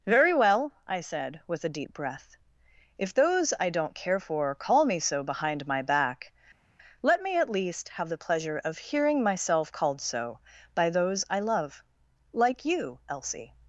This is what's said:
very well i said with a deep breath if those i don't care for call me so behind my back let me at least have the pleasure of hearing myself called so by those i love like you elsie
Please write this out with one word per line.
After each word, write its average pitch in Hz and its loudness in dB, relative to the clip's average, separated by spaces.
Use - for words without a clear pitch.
very 277 6
well 254 4
i 185 -4
said 147 -6
with 170 -4
a 165 -2
deep 147 -8
breath 139 -8
if 190 -4
those 339 4
i 185 0
don't 165 -2
care 185 -2
for 147 -2
call 285 4
me 196 0
so 143 -2
behind 147 -4
my 135 0
back 135 0
let 339 4
me 381 0
at 320 2
least 190 -4
have 165 -6
the 160 -4
pleasure 160 -2
of 160 -6
hearing 294 0
myself 180 0
called 139 -2
so 120 -6
by 170 2
those 180 0
i 196 0
love 202 -4
like 247 0
you 254 -4
elsie 135 -10